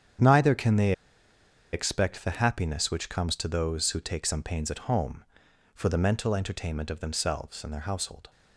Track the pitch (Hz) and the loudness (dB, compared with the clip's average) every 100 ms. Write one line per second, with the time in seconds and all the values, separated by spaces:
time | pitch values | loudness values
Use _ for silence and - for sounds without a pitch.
0 | _ - 127 143 143 127 117 104 101 92 | _ 4 8 8 6 4 4 4 4 2
1 | _ _ _ _ _ _ _ - - - | _ _ _ _ _ _ _ -6 -4 0
2 | 92 - - - 120 - 82 76 - 85 | 0 0 -6 2 0 2 -4 -2 -4 -4
3 | - - 87 - 82 85 80 80 - 82 | -4 -4 -2 -2 -2 -2 -2 -2 -2 -4
4 | - 85 - 80 - 82 78 - - 117 | -6 -6 -4 -4 -4 -4 -4 -6 -2 0
5 | 69 - _ _ _ _ _ - 98 85 | 0 -8 _ _ _ _ _ -2 0 2
6 | 95 110 117 98 95 98 85 78 76 80 | 2 2 0 -2 -2 -6 -6 -4 -6 -6
7 | 80 - 87 76 - - 80 76 98 95 | -6 -2 -2 -4 -8 -12 -10 -8 -6 -6
8 | - - - _ _ | -6 -10 -20 _ _